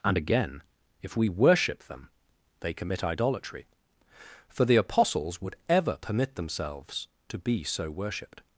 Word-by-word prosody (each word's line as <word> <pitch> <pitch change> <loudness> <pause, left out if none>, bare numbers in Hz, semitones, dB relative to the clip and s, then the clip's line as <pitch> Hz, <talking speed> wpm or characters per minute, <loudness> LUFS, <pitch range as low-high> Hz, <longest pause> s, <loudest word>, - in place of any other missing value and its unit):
And 100 -3 +3
again, 70 -4 0 0.4
if - - -10
we 110 -1 +3
worship 130 - +5
them, - - -15 0.5
they - - -3
commit 90 +1 -5
Idolatry; - - -2 0.8
for 125 - +2
the 120 -1 +7
Apostles 90 -4 +2
would 95 0 -8
ever 175 +1 +4
permit 130 +5 -2
themselves 75 -4 -6 0.2
to - - -7
be 115 +5 -1
so 80 -1 -3
worshipped. 100 +5 -7
95 Hz, 140 wpm, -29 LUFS, 85-120 Hz, 0.8 s, the